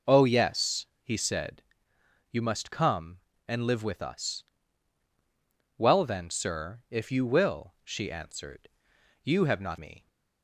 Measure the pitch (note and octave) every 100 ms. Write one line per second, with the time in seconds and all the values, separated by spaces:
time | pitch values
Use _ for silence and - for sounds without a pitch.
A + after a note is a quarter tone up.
0 | - C#3 C3 A#2+ F#2+ - - - - _
1 | - G#2+ - F2 D2 - _ _ _ _
2 | _ _ _ A#2 A#2 G#2+ - - D#3+ F#2+
3 | E2 F2+ _ _ - A#2+ A#2+ A#2+ G#2+ F#2
4 | B1+ - - - _ _ _ _ _ _
5 | _ _ _ _ _ _ _ - A2+ F#3
6 | C#3+ F#2+ E2+ - F#2+ D#2+ D#2+ A#2+ _ A#2
7 | - C3 B2+ C#3 F#3+ D#2 - _ - -
8 | G2+ E2 D#2 - C#2+ - - _ _ _
9 | _ _ C3 F3+ D#3+ G2 F#2+ E2 D#2+ -
10 | _ _ _ _